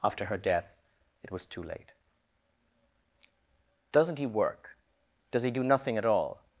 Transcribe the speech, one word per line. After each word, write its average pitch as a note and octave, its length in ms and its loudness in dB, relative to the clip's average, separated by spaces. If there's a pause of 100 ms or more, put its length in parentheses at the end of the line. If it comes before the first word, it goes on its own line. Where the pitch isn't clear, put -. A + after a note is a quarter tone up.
After G#2 220 0
her G2 120 -4
death F#2 400 -2 (460)
it - 60 -18
was F#2 160 -8
too - 160 -14
late." E2 320 -14 (2000)
"Doesn't D#3+ 260 4
he C#3+ 80 -4
work? - 540 -2 (500)
Does A#2+ 140 0
he B2+ 80 0
do B2+ 120 -2
nothing C3 320 2
at G#2+ 100 -2
all?" F2 360 0 (180)